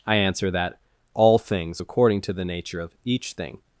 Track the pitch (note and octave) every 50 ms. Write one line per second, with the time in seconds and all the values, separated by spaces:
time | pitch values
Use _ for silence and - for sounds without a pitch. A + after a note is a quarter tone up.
0 | _ G#2+ G#2+ G#2 G2 F#2+ F2+ - G#2 F#2+ F2+ F2 F2+ F2 - _ _ _ _ _
1 | _ _ _ A2 A2 A2+ A2+ A2+ - - G#2 F#2 E2 E2 F2 - F2 - - B2
2 | B2 A2+ G2+ G2 F#2+ - F#2+ F2+ F#2 F2 F2 F2 - - - E2+ E2+ E2+ _ _
3 | _ B2 B2 B2 - - - - F2 C2+ A1+ - _ _ _ _